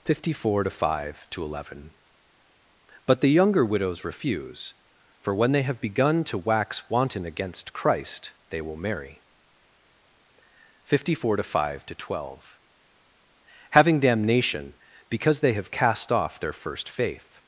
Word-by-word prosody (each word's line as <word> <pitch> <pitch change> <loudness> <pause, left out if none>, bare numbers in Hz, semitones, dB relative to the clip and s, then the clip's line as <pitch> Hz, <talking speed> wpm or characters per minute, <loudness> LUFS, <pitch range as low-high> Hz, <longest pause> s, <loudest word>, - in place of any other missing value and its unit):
Fifty 155 -1 -1
four 100 -2 +1
to 95 - -2
five 75 -1 -3
to - - -6
eleven 75 +1 -11 1.1
But 130 - +4
the 140 - +6
younger 185 +6 +6
widows 100 -5 -1
refuse: - - -5 0.5
for 100 - -2
when 120 +5 +3
they 145 0 +4
have 135 -3 -3
begun 130 +10 +2
to 115 -9 -3
wax 110 +3 -1
wanton 120 -5 0
against 85 +2 -7
Christ, - - -1 0.2
they 80 - -5
will 80 0 -9
marry; 90 -7 -6 1.6
fifty 145 +4 +1
four 120 -9 0
to 105 - -1
five 70 -7 -2
to - - -10
twelve - - -9 1.1
Having 150 +1 +8
damnation, 115 - +3 0.4
because 150 +6 +2
they 135 -5 +5
have 100 -3 -6
cast - - +2
off - - 0
their - - -4
first - - -7
faith. - - -5
110 Hz, 135 wpm, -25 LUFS, 85-140 Hz, 1.6 s, Having